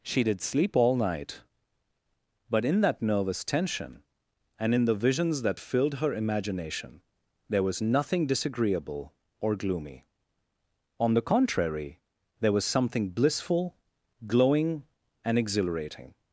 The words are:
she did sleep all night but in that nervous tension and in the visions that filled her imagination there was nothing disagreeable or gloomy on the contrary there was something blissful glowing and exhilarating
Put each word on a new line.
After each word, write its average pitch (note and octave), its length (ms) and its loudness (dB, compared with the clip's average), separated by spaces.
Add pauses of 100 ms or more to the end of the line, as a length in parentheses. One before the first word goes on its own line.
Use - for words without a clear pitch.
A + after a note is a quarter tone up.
she - 200 0
did G#2+ 180 0
sleep - 340 0
all B2 200 4
night F2+ 460 -2 (1080)
but A2 160 0
in F3+ 160 0
that F3 200 0
nervous G2+ 420 0
tension E2+ 600 -4 (560)
and A2+ 160 2
in A#2+ 100 2
the A2+ 100 2
visions C3 480 0
that G2 160 0
filled C#3 360 0
her C3+ 180 -2
imagination G2+ 880 -4 (460)
there G2+ 140 2
was F#2+ 180 -2
nothing C#3 460 0
disagreeable F#2+ 840 -2 (280)
or G#2+ 140 0
gloomy E2+ 500 -4 (920)
on A#2 160 2
the A#2 80 4
contrary D#2+ 800 0 (400)
there A2 120 4
was G2+ 120 2
something A#2 460 0
blissful D#3+ 680 0 (500)
glowing C#3+ 580 4 (400)
and A#2 140 2
exhilarating F2 760 -2 (180)